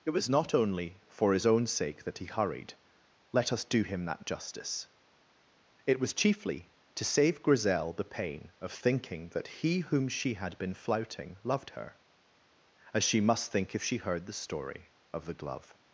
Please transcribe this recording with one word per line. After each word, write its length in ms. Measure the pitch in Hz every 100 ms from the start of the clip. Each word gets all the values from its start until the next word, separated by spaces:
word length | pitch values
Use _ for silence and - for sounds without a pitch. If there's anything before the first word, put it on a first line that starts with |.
It 60 | -
was 200 | 160 120
not 260 | 139 165
only 460 | 143 110 90 85 - _
for 240 | - 104
his 140 | 95
own 220 | 113 113 120
sake 360 | - 76 -
that 140 | - -
he 80 |
hurried; 480 | 90 - 98 67 - - _ _ _ _ _
let 220 | 123 117
us 100 | 117
do 200 | - 120
him 220 | 95 92
that 200 | 87 78
justice. 640 | - 82 - - - - - _ _ _ _ _ _ _ _ _
It 140 | - 131
was 160 | 127
chiefly 560 | - 208 208 95 73 - _ _
to 100 | -
save 380 | 107 - 151 170
Grizel 500 | - 135 104 87 82
the 180 | 85 -
pain 400 | - 90 73 - _
of 120 | 92
thinking 580 | - 247 135 - 82 85
that 320 | - - -
he 200 | 160 180
whom 260 | 165 143 131
she 260 | - 135
had 240 | 101 95 80
been 160 | 92
flouting 640 | 92 - 110 113 - 71 92
loved 280 | 117 135 -
her, 280 | - 55 - _ _ _ _ _ _ _ _ -
as 100 | 110
she 160 | - 113
must 320 | 104 113 -
think 240 | 104 92 107
if 80 |
she 140 | - 120
heard 300 | 104 87 95
the 60 |
story 580 | 107 - 78 67 78 - _ _
of 140 | 80 78
the 80 |
glove. 420 | 80 71 65 - - _